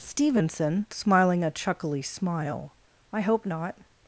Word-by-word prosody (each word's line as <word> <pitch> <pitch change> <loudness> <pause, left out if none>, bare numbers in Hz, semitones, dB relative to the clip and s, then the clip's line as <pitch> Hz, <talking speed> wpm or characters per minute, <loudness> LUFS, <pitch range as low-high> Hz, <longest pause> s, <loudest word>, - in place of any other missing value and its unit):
Stevenson, 205 - +1
smiling 185 -3 +4
a 160 - 0
chuckly 155 -5 -3
smile, 155 -2 -4 0.4
"I 215 - -3
hope 220 +1 +1
not." 170 -1 -5
180 Hz, 120 wpm, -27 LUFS, 160-205 Hz, 0.4 s, smiling